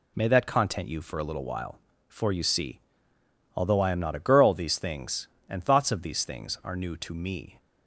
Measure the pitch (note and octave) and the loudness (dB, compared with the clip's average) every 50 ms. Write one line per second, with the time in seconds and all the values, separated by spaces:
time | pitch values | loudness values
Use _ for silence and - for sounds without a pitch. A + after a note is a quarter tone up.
0 | _ _ _ G#2+ A2 A2+ B2+ B2+ - - - B2 G#2+ G2 - G2+ F2 A1 D#2 D#2 | _ _ _ 0 2 6 6 4 4 4 2 2 2 2 0 -6 -6 -4 -6 -8
1 | D#2 - - D#2+ D2+ D2 D#2 C#2+ C2 B1 A#1+ A1+ A1+ G1+ - _ _ _ _ _ | -6 -6 -4 -4 -4 -4 -4 -6 -6 -6 -6 -6 -6 -8 -12 _ _ _ _ _
2 | _ _ - - A#2 G#2 F#2+ F2 D#2+ - - - D#2 B1+ - _ _ _ _ _ | _ _ -6 -2 0 0 0 0 0 -2 -2 -2 -4 -6 -8 _ _ _ _ _
3 | _ _ _ _ _ _ _ _ _ _ _ F2+ F#2 F2+ G#2 G2 F#2+ F#2 F2+ F2 | _ _ _ _ _ _ _ _ _ _ _ -2 2 2 4 4 4 2 0 -2
4 | F2 D#2 D2+ D2+ - - C3+ C#3+ C3+ A2 F2+ F2 F2 D#2 - - - F2 D#2 C#2+ | -2 -4 -4 -4 2 6 8 8 8 8 6 2 -4 -4 -4 -4 -4 -6 -6 -6
5 | B1 - - - - _ _ _ _ _ G2+ F#2+ F2+ - C3+ C#3+ C3+ - A#2 F2+ | -8 -8 -8 -10 -10 _ _ _ _ _ -8 -4 2 4 2 4 4 0 -4 -4
6 | E2 D#2+ C#2 - - - C#2 A#1 A1 - - - - F#2+ F#2 F2+ F2+ F2 E2 D#2+ | -4 -6 -6 -6 -6 -6 -8 -10 -8 -10 -10 -10 -8 -8 -6 -6 -4 -6 -6 -8
7 | - - E2+ E2 E2+ F#2+ F#2+ D#2+ - - - _ _ _ _ _ _ | -10 -10 -8 -6 -4 -4 -6 -6 -10 -14 -20 _ _ _ _ _ _